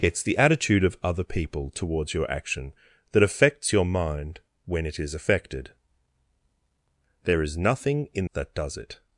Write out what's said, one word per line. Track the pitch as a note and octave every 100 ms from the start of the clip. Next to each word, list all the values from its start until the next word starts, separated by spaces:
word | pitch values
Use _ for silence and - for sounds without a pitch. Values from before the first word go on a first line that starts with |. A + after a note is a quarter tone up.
It's | F2+ -
the | - F2
attitude | D3 D#3 - G2+
of | F#2 -
other | F2 F2
people | F2+ - D#2 D2+ C#2
towards | - F2 D#2 D2+
your | E2+ B1+
action | C#2 - - C2+ - _ _ _
that | -
affects | G2+ - C#3+ - -
your | G#2
mind | F2+ F#2 E2 D2 D2+ D#2+ _ _
when | - E2+ D#2+
it | -
is | D2+
affected. | D2+ - F#2+ - C2 - _ _ _ _ _ _ _ _ _ _ _ _ _ _ _
There | - E2+
is | D2+ D#2+
nothing | G2 C3 C#3 D3 C#3+
in | - F#2
that | - C#2+
does | - D2 -
it." | - - _